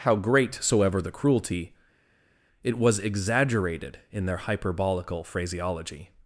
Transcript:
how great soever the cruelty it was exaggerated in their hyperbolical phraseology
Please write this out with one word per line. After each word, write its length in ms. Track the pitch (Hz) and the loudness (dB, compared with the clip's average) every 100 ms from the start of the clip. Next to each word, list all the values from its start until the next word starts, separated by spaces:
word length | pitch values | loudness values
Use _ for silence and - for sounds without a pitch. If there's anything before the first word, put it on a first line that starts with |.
how 140 | 131 | 4
great 480 | 107 101 135 131 - | 2 4 2 2 -2
soever 400 | - 110 98 95 | 2 4 4 2
the 80 | 92 | -4
cruelty 640 | - 143 123 - 87 82 _ _ _ _ _ _ _ _ _ | 0 2 2 0 -6 -6 _ _ _ _ _ _ _ _ _
it 160 | - 117 | -4 2
was 180 | 127 104 | 4 4
exaggerated 1000 | 107 101 95 117 139 113 90 80 - - _ | 0 -2 0 2 2 2 0 -4 -10 -16 _
in 160 | 107 | -4
their 120 | 92 87 | -4 -4
hyperbolical 880 | - 104 98 87 95 90 87 85 | -4 -2 -2 0 0 0 -4 -8
phraseology 880 | 80 95 87 87 87 85 82 73 85 _ | -6 -6 -4 -4 -4 -6 -8 -14 -18 _